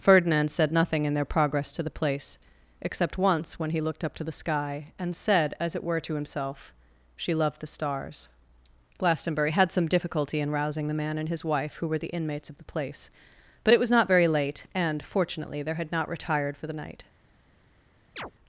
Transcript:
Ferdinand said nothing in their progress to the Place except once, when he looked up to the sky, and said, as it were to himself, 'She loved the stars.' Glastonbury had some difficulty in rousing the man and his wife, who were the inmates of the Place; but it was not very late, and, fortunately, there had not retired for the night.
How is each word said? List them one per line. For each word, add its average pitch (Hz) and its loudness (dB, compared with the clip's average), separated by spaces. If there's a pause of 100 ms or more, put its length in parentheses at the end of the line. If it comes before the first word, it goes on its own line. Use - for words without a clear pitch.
Ferdinand 170 6
said 156 2
nothing 160 2
in 147 0
their 147 0
progress 147 0
to 160 -4
the 143 -4
Place - -2 (420)
except - -2
once, 185 0
when 156 -2
he 160 0
looked 156 -4
up 156 -4
to - -8
the 156 -4
sky, 147 -4 (100)
and 175 -4
said, 170 2
as 170 -2
it - -4
were 165 -2
to 160 -4
himself, 143 -6 (420)
'She - -2
loved 156 0
the 156 -6
stars.' 143 -6 (720)
Glastonbury 151 0
had 180 2
some 175 2
difficulty 160 0
in 147 0
rousing 151 -2
the 151 -2
man 156 -2
and 156 -4
his 165 -6
wife, 151 -2
who 175 -4
were 156 -2
the 165 -6
inmates 156 -4
of 147 -12
the - -20
Place; - -6 (540)
but 220 8
it 240 6
was 220 2
not 233 4
very 180 6
late, 147 0 (100)
and, 156 0
fortunately, 156 -4
there 156 -4
had 160 -4
not 165 0
retired 147 -2
for - -10
the 151 -8
night. 151 -10 (1400)